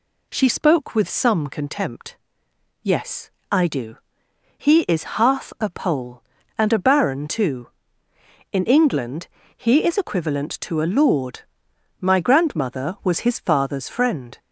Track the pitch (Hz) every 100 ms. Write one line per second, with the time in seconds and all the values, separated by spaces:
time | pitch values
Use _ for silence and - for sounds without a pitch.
0 | _ _ _ - 262 - 302 339 - 220
1 | 190 - 247 190 143 - 147 - 175 117
2 | - - _ _ _ _ _ _ 202 175
3 | - - - _ _ 196 175 139 113 113
4 | _ _ _ _ _ _ - 320 - 165
5 | - - 240 269 - - - - 190 143
6 | 123 120 _ _ _ - 214 220 247 285
7 | 175 135 147 - 190 127 120 _ _ _
8 | _ _ _ _ _ 190 185 285 320 147
9 | 120 147 - _ _ _ 233 277 339 359
10 | - 180 156 143 143 - - 160 160 220
11 | 294 151 127 - _ _ _ _ _ _
12 | 185 185 175 277 339 160 131 131 139 202
13 | 185 170 240 - - 147 139 139 - -
14 | 247 160 120 - _